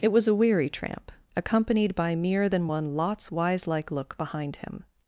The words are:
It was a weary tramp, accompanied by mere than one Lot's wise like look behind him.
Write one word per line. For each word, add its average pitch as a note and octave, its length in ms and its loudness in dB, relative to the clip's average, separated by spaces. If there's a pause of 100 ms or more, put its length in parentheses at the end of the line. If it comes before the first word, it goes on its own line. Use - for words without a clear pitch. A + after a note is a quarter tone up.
It G#3+ 100 4
was A3 160 4
a G#3+ 60 4
weary G#3 340 4
tramp, - 440 -8 (260)
accompanied G#3+ 560 2
by E3+ 220 0
mere F#3+ 340 2
than F3 180 2
one D#3 300 -2
Lot's F#3 380 -2
wise F3 340 -2
like D#3 240 -2
look C#3 260 -6
behind D3+ 380 -6
him. - 300 -12 (220)